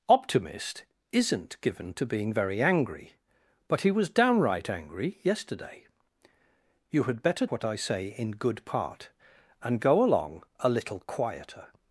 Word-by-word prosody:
Optimist 435 0 +3 0.3
isn't 245 -1 0
given 90 +1 -4
to 140 - -3
being 110 -2 -2
very 105 +1 0
angry, 150 - +2 0.5
but - - +1
he 195 - +5
was 205 -3 +1
downright 235 - +4
angry 110 - -5
yesterday. 195 +4 -3 1.0
You 150 -3 +2
had 125 -3 -3
better 175 - +2
what - - -5
I 110 -1 -1
say 95 0 -3
in 115 -3 -5
good 110 +2 -3
part, - - -5 0.5
and 120 -1 -1
go 140 - +6
along - - +1 0.2
a - - +3
little - - -3
quieter." - - -7
130 Hz, 140 wpm, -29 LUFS, -, 1.0 s, go